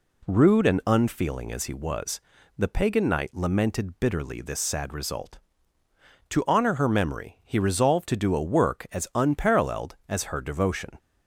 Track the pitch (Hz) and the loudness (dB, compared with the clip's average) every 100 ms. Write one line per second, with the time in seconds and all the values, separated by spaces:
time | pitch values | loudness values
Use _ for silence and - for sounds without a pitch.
0 | _ _ - 95 165 220 160 92 - 113 | _ _ -2 6 6 6 4 2 2 2
1 | 117 - 82 65 57 58 - 67 80 62 | 2 0 -4 -4 -8 -8 -8 -6 -6 -6
2 | 50 - _ _ _ - 98 - 202 220 | -8 -12 _ _ _ -4 -2 0 0 2
3 | 165 78 71 - 87 98 110 113 95 - | 0 0 -2 -2 0 2 2 -2 -6 -2
4 | 127 85 65 60 65 71 - 78 71 73 | -2 -2 -6 -10 -8 -6 -4 -4 -6 -8
5 | 69 57 - - _ _ _ _ _ _ | -8 -8 -12 -20 _ _ _ _ _ _
6 | _ _ _ 156 - 185 240 143 135 107 | _ _ _ -2 2 2 2 2 2 4
7 | 85 62 - _ _ 113 98 92 131 170 | 2 -2 -12 _ _ 0 0 2 2 2
8 | - 110 98 82 82 151 90 - - - | -2 -2 0 0 0 2 2 -2 -8 -8
9 | - 123 139 147 208 220 69 57 58 - | -4 0 0 2 2 2 0 -4 -8 -14
10 | - 98 - 73 67 73 95 90 - - | -8 -6 -4 -6 -6 0 0 0 -10 -18
11 | _ _ | _ _